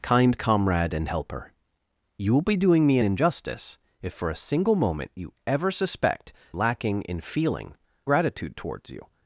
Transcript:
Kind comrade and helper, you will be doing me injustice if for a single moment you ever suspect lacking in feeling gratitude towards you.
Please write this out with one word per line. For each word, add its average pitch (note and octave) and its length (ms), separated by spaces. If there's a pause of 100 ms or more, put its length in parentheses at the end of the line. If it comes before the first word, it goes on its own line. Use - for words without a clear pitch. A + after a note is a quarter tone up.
Kind B2 360
comrade F#2 560
and D#2+ 140
helper, D2+ 460 (680)
you G2+ 160
will C#3 80
be G#3 160
doing E3+ 300
me C3+ 160
injustice G2 720 (240)
if F#2 100
for - 180
a - 60
single F#3+ 400
moment E2 400
you F2 180 (120)
ever D3+ 260
suspect - 640 (220)
lacking G#2+ 460
in E2+ 180
feeling C#3+ 540 (300)
gratitude C#3+ 520
towards A#1+ 340
you. G#1+ 160 (180)